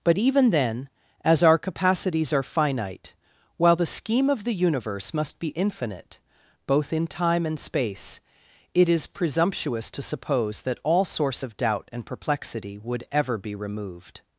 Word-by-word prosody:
But 170 0 +4
even 265 +3 +5
then, 130 - 0 0.3
as 165 +1 +5
our 160 -1 +9
capacities 185 -3 0
are 135 -1 +3
finite, 130 - -2 0.4
while 170 0 +7
the 175 +1 +1
scheme 245 - 0
of 270 -7 0
the 235 0 -1
universe 130 - -1
must 155 -1 -3
be 165 - -3
infinite, 145 - -4 0.5
both 140 +1 +1
in 160 0 +1
time 170 +1 0
and 155 -1 -3
space, 110 -8 -4 0.5
it 180 -1 +6
is 165 -2 +3
presumptuous 165 - -1
to - - -5
suppose 125 -7 -2
that 125 -2 -3
all 170 +6 +4
source 140 -6 -1
of 120 -6 -7
doubt 110 -5 -1
and 120 -1 -8
perplexity 115 -9 -5
would 120 +3 -5
ever 140 -5 +1
be 105 0 -8
removed. 100 -4 -9
150 Hz, 160 wpm, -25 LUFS, 115-170 Hz, 0.5 s, our